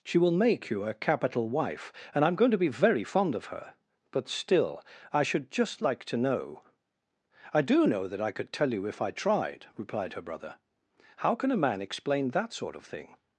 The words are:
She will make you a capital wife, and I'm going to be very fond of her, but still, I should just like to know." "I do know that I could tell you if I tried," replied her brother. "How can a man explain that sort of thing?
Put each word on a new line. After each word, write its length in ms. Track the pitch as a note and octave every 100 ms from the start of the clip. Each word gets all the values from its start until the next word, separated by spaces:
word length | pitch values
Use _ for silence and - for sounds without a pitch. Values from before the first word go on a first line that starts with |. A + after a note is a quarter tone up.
She 140 | - F3
will 140 | F3
make 380 | F3 A#3 D#3+ -
you 140 | G#2
a 100 | G#2+
capital 560 | A2 - D3 C3+ B2 A2+
wife, 440 | C3+ A#2+ D2+ - - -
and 120 | D3
I'm 100 | D3+
going 160 | E3+ B3
to 60 | G#3
be 100 | F3
very 360 | B2 G3+ C#3+
fond 320 | F#2+ F#3 F#3
of 100 | A2
her, 300 | - F2 - _ _ _ _
but 160 | C#3 -
still, 560 | - - F3 F2+ - - - -
I 100 | D3
should 260 | D3 E3 C3
just 300 | - A3+ -
like 220 | C#3+ A#2+
to 120 | - A#2+
know." 460 | C3+ A2+ C2+ D2+ _ _ _ _ _ _ _ _ -
"I 80 | D3+
do 260 | C#3 D4+ C4+
know 220 | G#2 F#2+
that 140 | F#2+
I 100 | G#2+
could 200 | - -
tell 220 | - D3
you 120 | A2 G2+
if 160 | -
I 100 | G#2
tried," 540 | - F#3+ G3+ E2 C#2+ - -
replied 380 | A2 A2+ F2+
her 80 | -
brother. 340 | E2+ D#2+ D#2 - _ _ _ _ _ -
"How 180 | E3 A#3
can 160 | C4
a 60 | A#3+
man 240 | C#3 G2
explain 480 | G2 - - C#3+ C3+
that 240 | D3 A3+
sort 220 | - F2+ D2
of 100 | -
thing? 300 | D#2 D2 _ _